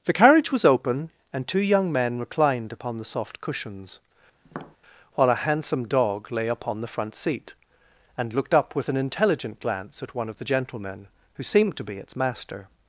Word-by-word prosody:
The 175 - +2
carriage 275 - +8
was 260 -4 +1
open, 135 +4 +4 0.2
and 130 -2 -6
two 190 - +1
young 195 -3 +3
men 120 -3 0
reclined 125 -3 0
upon 120 -2 -7
the 110 - -9
soft 115 - -7
cushions, 95 -3 -8 1.2
while 130 -2 +5
a 120 - +5
handsome 150 -2 -1
dog 105 -5 0
lay 115 -1 -2
upon 115 -2 -4
the 120 - -5
front 110 -1 -6
seat, - - -4 0.6
and 115 -3 -4
looked 135 +6 0
up 150 -1 +4
with 140 0 -3
an 140 - 0
intelligent 135 - 0
glance 95 +1 -5
at - - -10
one 115 -2 -4
of 110 - -11
the - - -9
gentlemen, 110 -8 -4 0.3
who 135 - -9
seemed 210 +6 +3
to - - -6
be 105 -1 -9
its 95 - -13
master. 125 -6 -5
125 Hz, 185 wpm, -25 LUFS, 110-150 Hz, 1.2 s, carriage